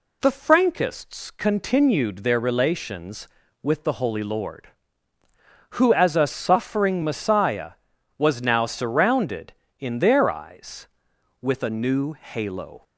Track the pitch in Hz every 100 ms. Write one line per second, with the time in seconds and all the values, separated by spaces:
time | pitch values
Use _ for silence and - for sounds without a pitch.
0 | _ _ 269 - - 320 370 - 107 -
1 | - - - - 214 208 - 269 285 175
2 | 110 95 107 120 123 120 139 175 - 92
3 | 87 107 - _ _ _ 143 151 - 113
4 | 123 107 104 107 92 80 - _ _ _
5 | _ _ _ _ _ - _ - 247 156
6 | 180 156 147 - - 190 - 214 196 185
7 | 156 147 - 214 175 101 78 - _ _
8 | _ _ 151 120 123 117 113 - 120 127
9 | 202 262 160 87 82 _ _ _ 127 120
10 | 180 277 139 76 80 90 - - - _
11 | _ _ _ _ 127 131 117 110 123 135
12 | 139 147 - 117 104 92 76 73 _